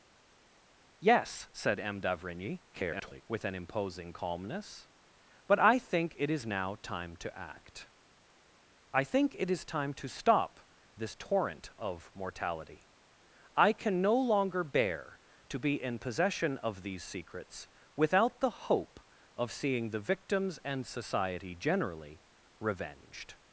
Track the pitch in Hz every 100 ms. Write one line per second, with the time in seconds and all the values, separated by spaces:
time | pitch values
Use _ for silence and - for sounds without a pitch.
0 | _ - _ - - - _ - - -
1 | 185 233 - - - - 127 98 104 101
2 | 92 87 90 87 98 180 _ - 90 76
3 | - - - 113 104 92 87 110 98 90
4 | 85 82 90 87 95 180 - - - _
5 | _ - - - - 196 196 247 - 170
6 | 165 - 143 156 113 98 95 104 - 92
7 | 87 82 - 98 85 - - - - -
8 | _ _ _ _ _ _ _ _ _ 131
9 | 139 262 285 - 180 180 - 156 143 139
10 | 131 - - 190 85 - - - - -
11 | 110 - - 190 131 76 - - 107 87
12 | - 98 92 - 92 80 78 76 - _
13 | _ _ - - - - 185 220 220 180
14 | 190 240 254 202 196 180 160 135 107 78
15 | 67 - - - - 127 147 143 127 120
16 | 131 113 190 - 160 135 113 98 95 92
17 | - 92 - 92 - - - - - -
18 | 151 190 240 - 254 - - 135 80 -
19 | - - - - 120 - 143 127 113 107
20 | 101 190 - 196 190 160 143 135 123 -
21 | - 113 95 90 92 87 143 190 113 82
22 | 73 80 - - - _ 107 92 78 71
23 | - - - - _